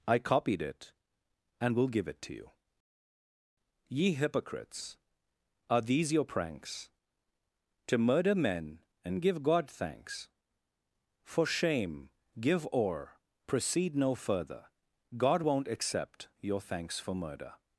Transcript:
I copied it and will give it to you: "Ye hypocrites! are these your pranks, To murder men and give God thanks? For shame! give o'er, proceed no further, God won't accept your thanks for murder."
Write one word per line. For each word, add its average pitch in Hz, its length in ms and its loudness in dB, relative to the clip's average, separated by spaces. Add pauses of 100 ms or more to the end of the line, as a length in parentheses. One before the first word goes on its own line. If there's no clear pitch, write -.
I 120 120 4
copied 123 420 2
it - 320 -8 (640)
and 120 160 2
will 123 120 4
give 107 200 0
it 71 160 -12
to - 100 -12
you: 52 180 -14 (1400)
"Ye 165 260 2
hypocrites! - 840 -4 (720)
are 120 120 4
these 139 300 2
your 151 140 2
pranks, - 640 -6 (1000)
To 127 100 2
murder 151 380 4
men 85 480 -2 (220)
and 185 160 -2
give 170 200 0
God 156 280 2
thanks? - 600 -10 (960)
For - 220 0
shame! 98 640 0 (300)
give 156 340 2
o'er, 90 460 -2 (280)
proceed 170 480 0
no 135 200 2
further, 71 540 -4 (460)
God 139 280 4
won't 139 260 2
accept - 600 -4 (120)
your 98 220 -2
thanks 85 380 -6
for 98 140 -6
murder." 76 460 -8 (180)